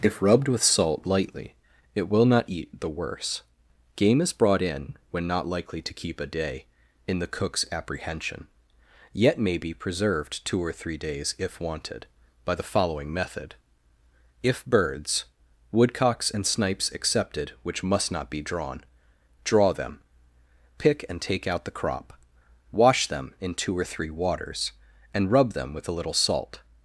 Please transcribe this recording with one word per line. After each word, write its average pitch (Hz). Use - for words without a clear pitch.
If -
rubbed 123
with 123
salt 80
lightly, 92
it 90
will 107
not 120
eat -
the 85
worse. -
Game 113
is 175
brought 98
in 73
when 87
not 87
likely 87
to -
keep 82
a 73
day, 73
in 92
the 87
cook's -
apprehension, 80
yet 117
may 92
be 82
preserved 90
two 90
or 82
three 80
days 71
if -
wanted, 80
by 90
the -
following 78
method: -
If 127
birds 82
(woodcocks 120
and 101
snipes -
excepted, -
which 87
must 98
not 78
be 76
drawn), 73
draw 101
them, 67
pick -
and 87
take -
out 87
the -
crop, -
wash 120
them 67
in 90
two -
or 90
three 80
waters, 82
and 101
rub 123
them 67
with 76
a 85
little 82
salt. -